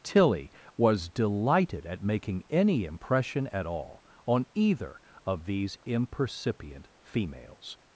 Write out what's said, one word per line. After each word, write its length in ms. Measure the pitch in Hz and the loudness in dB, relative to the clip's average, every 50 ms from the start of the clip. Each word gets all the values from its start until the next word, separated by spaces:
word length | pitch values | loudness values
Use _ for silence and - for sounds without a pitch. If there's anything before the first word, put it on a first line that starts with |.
| - | -12
Tilly 480 | - - 202 185 143 98 76 69 - - - - - _ | 4 6 6 6 6 4 0 -4 -12 -18 -20 -20 -14 _
was 320 | - 117 110 110 98 82 85 | 4 4 4 4 2 -2 -6
delighted 760 | - - 113 104 101 101 107 127 156 185 185 - - 78 78 | -2 0 0 2 2 0 2 2 4 2 2 0 -2 -10 -8
at 160 | 85 90 73 | -8 -8 -4
making 420 | 87 101 107 107 - - 95 90 - _ | -2 0 0 0 -2 -4 -6 -6 -4 _
any 360 | 147 170 202 214 185 120 92 | 0 2 2 4 2 0 -2
impression 640 | 78 80 - - - 127 131 127 - - 143 135 | -4 -8 -12 -2 0 0 0 0 -2 -4 -4 -4
at 180 | 127 - 98 87 | -2 -4 -4 -4
all 380 | 82 85 80 - - - - _ - - - _ | -4 -4 -6 -6 -8 -14 -20 _ -20 -20 -10 _
on 200 | - 120 123 131 _ _ | 2 2 2 2 _ _
either 460 | 208 214 214 185 117 95 67 - - _ - - - _ | 2 4 4 2 2 -2 -10 -10 -16 _ -20 -20 -8 _
of 200 | 95 95 82 80 | -4 -4 -4 -2
these 320 | 98 98 98 98 98 - - _ | -4 -2 -2 -2 -4 -6 -10 _
impercipient 1000 | - 120 117 123 - - - 139 - - - - 127 107 _ - 73 69 - - - _ _ | -2 0 0 0 -2 -2 -4 -4 -4 -4 -4 -4 -4 -4 _ -10 -14 -14 -16 -18 -20 _ _
females. 760 | _ - - 120 104 80 69 64 - - 92 _ - - - _ _ _ _ | _ -4 -2 -2 -2 -2 -6 -12 -16 -18 -20 _ -16 -18 -18 _ _ _ _